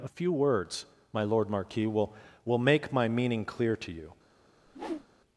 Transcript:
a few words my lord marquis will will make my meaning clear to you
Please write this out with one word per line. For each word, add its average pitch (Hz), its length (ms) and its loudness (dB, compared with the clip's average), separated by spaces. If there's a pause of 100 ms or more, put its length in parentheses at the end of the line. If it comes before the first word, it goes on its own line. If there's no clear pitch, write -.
a 127 40 -10
few 175 240 -2
words 135 540 0 (280)
my 110 100 0
lord 104 260 2
marquis 104 360 -2
will 107 280 0 (300)
will 120 140 0
make 139 340 2
my 123 160 2
meaning 117 380 0
clear 113 300 0
to - 160 -10
you 82 220 -12 (1200)